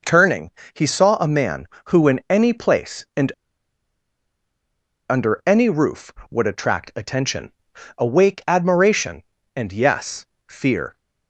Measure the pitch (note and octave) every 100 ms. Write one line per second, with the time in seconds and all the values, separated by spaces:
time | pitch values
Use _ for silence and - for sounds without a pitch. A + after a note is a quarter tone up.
0 | - E3+ F#3+ G2+ D#2+ _ - - D3 -
1 | F#3+ G#3+ D#3+ D3 A#2 C#2 - - - F3+
2 | D3 B2+ _ G3+ A#3 A#3 - A2+ - -
3 | - - C3+ - _ _ _ _ _ _
4 | _ _ _ _ _ _ _ _ _ _
5 | - B2+ A2 G#2+ - G#3+ A#3+ D#3 B2 -
6 | - - - A2+ G#2+ F#2+ B2 F#2 - -
7 | - C3 C3+ E2+ A1+ _ _ - - -
8 | A#2+ C#3+ G3 F#3+ - F3+ F3 F3 G3+ G3+
9 | F#2 E2+ _ _ _ - G#2 G2 C3+ F#2+
10 | - - - _ _ - C#3 G2 B1+ _
11 | _ _